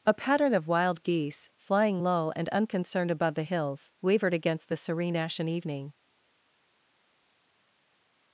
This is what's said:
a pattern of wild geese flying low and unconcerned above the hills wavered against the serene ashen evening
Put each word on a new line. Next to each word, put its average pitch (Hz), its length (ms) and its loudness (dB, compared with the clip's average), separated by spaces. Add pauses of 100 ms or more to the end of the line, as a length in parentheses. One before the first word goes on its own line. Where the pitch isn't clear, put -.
a 214 120 4
pattern 277 400 2
of 156 120 0
wild 170 360 2
geese 156 520 -2
flying 196 480 0
low 175 300 0
and 165 180 -4
unconcerned 185 600 0
above 160 220 0
the 160 100 -2
hills 151 580 -4
wavered 190 340 2
against 160 360 -2
the 165 80 -2
serene 170 400 -2
ashen 165 320 -2
evening 147 420 -6 (2500)